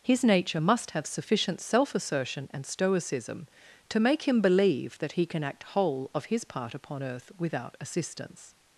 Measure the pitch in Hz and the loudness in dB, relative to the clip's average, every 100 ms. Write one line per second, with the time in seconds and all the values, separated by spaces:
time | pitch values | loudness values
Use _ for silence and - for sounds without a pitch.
0 | - 254 240 190 175 165 165 240 - 160 | 2 4 6 4 2 0 2 2 0 -6
1 | - - - 214 - 156 - 226 277 196 | -6 -8 0 0 0 -4 2 2 2 -2
2 | - 143 127 - 127 143 139 - 190 185 | -2 -2 -2 -8 -8 -10 -8 -2 0 0
3 | - 135 113 107 151 - - - _ 220 | -2 -6 -6 -12 -12 -20 -20 -20 _ 2
4 | 226 302 - 240 190 185 202 131 127 - | 2 2 2 4 6 6 4 2 -4 -6
5 | 156 - 170 165 143 - - 202 185 131 | -4 -2 -2 -2 -4 -8 -4 0 0 0
6 | 135 151 - 226 - 135 117 143 - 139 | -4 -6 -2 -4 -4 -8 -8 -10 -10 -8
7 | 135 123 - - 170 139 123 - 135 180 | -6 -8 -12 -8 -4 -4 -8 -14 -6 -6
8 | 156 - - - - _ _ | -6 -10 -14 -16 -20 _ _